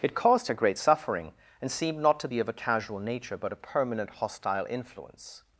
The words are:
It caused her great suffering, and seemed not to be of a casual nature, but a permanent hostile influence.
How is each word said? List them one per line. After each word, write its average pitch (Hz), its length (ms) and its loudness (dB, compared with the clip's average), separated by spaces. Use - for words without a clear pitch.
It 139 140 0
caused 240 320 4
her 123 80 0
great 104 260 2
suffering, 92 540 2
and 127 120 -4
seemed 160 260 -2
not 151 220 4
to 156 80 -6
be 123 140 -2
of 110 100 0
a 110 40 -6
casual 110 460 -2
nature, 110 380 -6
but 101 140 -4
a 104 40 -8
permanent 120 540 -2
hostile 98 600 -4
influence. - 720 -12